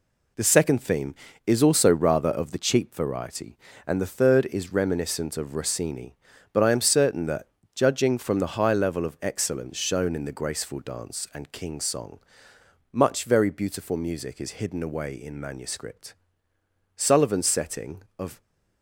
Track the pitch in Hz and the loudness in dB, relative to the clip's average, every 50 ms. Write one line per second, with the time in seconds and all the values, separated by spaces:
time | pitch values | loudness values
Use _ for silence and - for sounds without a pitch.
0 | _ _ _ _ _ _ _ - 110 - - 156 - - 143 120 - - 92 73 | _ _ _ _ _ _ _ -2 0 6 6 6 6 6 2 0 2 0 -2 0
1 | 67 69 69 - - - - _ _ - 117 113 143 151 156 - - 98 87 76 | -2 -6 -10 -12 -20 -20 -20 _ _ 2 4 6 6 4 6 6 6 6 6 6
2 | 82 82 80 78 71 82 - - 85 76 - 82 - - - 120 95 _ - - | 4 4 4 4 2 0 -2 -2 -6 -6 -6 -6 -2 2 2 2 0 _ -6 -6
3 | 80 69 65 62 60 60 - - - 52 - _ _ - - - - - 87 92 | -4 -4 -4 -6 -10 -10 -12 -14 -14 -14 -18 _ _ -20 -20 -16 -6 -4 -2 -2
4 | 92 90 - - 131 131 131 131 131 - - 98 90 90 90 98 98 95 90 85 | -2 -4 0 2 4 6 6 6 4 2 -4 -6 -6 -2 0 0 2 2 0 -2
5 | 82 - - - 82 78 - 80 76 69 69 78 78 - - - 87 80 69 62 | -2 -4 -4 -4 -4 -6 -4 -6 -8 -6 -6 -4 -4 -4 -4 -2 -4 -4 -6 -8
6 | 64 65 _ _ _ _ - - _ _ _ 107 107 113 117 123 110 - - 147 | -10 -16 _ _ _ _ -20 -20 _ _ _ 4 4 4 4 2 2 2 4 4
7 | 143 135 - 85 82 78 78 - - _ _ _ _ _ _ - 131 131 139 - | 4 2 2 -2 -2 -2 -4 -6 -8 _ _ _ _ _ _ 2 2 2 4 2
8 | 135 131 127 120 - - 101 98 92 82 - 113 107 110 110 101 98 95 82 87 | 2 2 2 0 0 0 0 0 0 -2 0 0 2 2 4 2 2 0 0 -2
9 | 85 80 71 _ - 98 - - - - 80 65 62 64 - - - - 92 92 | -4 -4 -6 _ -8 -6 -4 -4 -4 -4 -4 -6 -8 -10 -8 -6 -4 -2 0 0
10 | 90 87 82 76 71 73 69 - 76 76 76 - - - 71 67 - 65 64 60 | 0 0 -2 -2 -6 -8 -6 -6 -6 -4 -4 -6 -8 -8 -10 -10 -10 -10 -12 -10
11 | 57 50 - - - - - 73 71 - - - 95 85 76 73 - - - 67 | -12 -12 -10 -12 -12 -10 -12 -14 -14 -14 -12 -10 -8 -8 -6 -6 -6 -6 -6 -6
12 | 57 50 - - _ _ _ - - - _ _ _ _ _ _ _ _ - 117 | -10 -12 -16 -20 _ _ _ -20 -20 -20 _ _ _ _ _ _ _ _ 2 2
13 | 139 123 - - - 117 123 113 107 101 - - 101 98 - - - - 92 82 | 2 2 2 -4 0 2 4 4 4 2 0 -2 -4 -4 -4 -8 -6 -4 -4 -4
14 | 82 85 85 76 67 65 62 - 69 - - - 107 87 90 87 82 80 76 78 | -2 -4 -6 -6 -8 -12 -10 -10 -12 -12 -8 -8 -8 -6 -6 -6 -8 -6 -6 -6
15 | 76 71 67 58 65 76 73 71 71 69 69 64 62 - - - - 58 - _ | -8 -8 -10 -12 -12 -12 -12 -10 -10 -10 -12 -12 -10 -12 -12 -12 -12 -16 -16 _
16 | - - _ _ _ _ _ _ _ _ _ _ _ _ _ _ _ _ _ - | -20 -20 _ _ _ _ _ _ _ _ _ _ _ _ _ _ _ _ _ -6
17 | - - 139 156 147 104 104 90 87 - - - 78 - - - 55 64 85 92 | 4 4 6 6 6 4 2 0 0 0 0 -2 -2 -4 -8 -12 -10 -12 -14 -16
18 | - _ _ - 95 87 - _ _ _ _ _ _ _ _ _ | -18 _ _ -10 -10 -10 -10 _ _ _ _ _ _ _ _ _